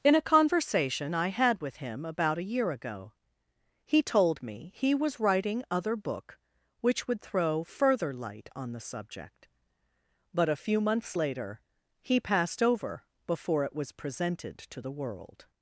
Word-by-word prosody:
In 290 +2 +9
a 315 - +6
conversation 305 - +4
I 165 +1 +1
had 235 +1 +3
with 140 -3 -6
him 135 +1 -8
about 160 0 0
a - - -3
year 225 -1 0
ago, 110 -6 -9 0.7
he 310 0 +5
told 185 - +3
me 120 - -11
he 275 +1 +2
was 295 -2 -1
writing 210 +3 +2
other 180 +6 0
book 215 - -8 0.4
which 245 +1 +1
would 245 -4 -1
throw 160 -4 0
further 255 - +2
light 115 -4 -10
on 130 -3 -7
the 120 - -8
subject, 110 - -11 0.9
but 170 -2 +3
a 155 - +2
few 215 +8 0
months 215 -3 0
later 130 - -3 0.4
he 250 -1 +2
passed 195 +3 +1
over 235 -2 +1 0.2
before 165 -3 0
it 140 - -6
was 150 -2 -5
presented 175 +5 -5
to - - -13
the 130 - -7
world. 130 - -9
175 Hz, 160 wpm, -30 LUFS, 140-230 Hz, 0.9 s, In